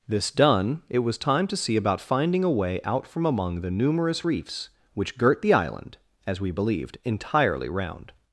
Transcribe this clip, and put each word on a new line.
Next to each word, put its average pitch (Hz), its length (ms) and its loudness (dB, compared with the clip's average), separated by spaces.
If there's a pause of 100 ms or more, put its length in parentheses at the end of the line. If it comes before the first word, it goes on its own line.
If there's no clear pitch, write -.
This 104 240 -2
done, 131 580 4
it 123 100 2
was 117 180 0
time 147 300 0
to 190 100 -6
see 117 180 -2
about 101 260 2
finding 170 420 0
a 185 80 2
way 92 320 0
out 120 240 -2
from 165 180 -4
among 90 360 0
the 90 100 -4
numerous 160 540 0
reefs - 460 -4 (240)
which - 240 -4
girt 127 240 4
the 208 120 4
island, 76 440 -2 (280)
as 95 160 -2
we 95 100 0
believed, 90 520 -2
entirely 101 680 0
round. 87 420 -6 (220)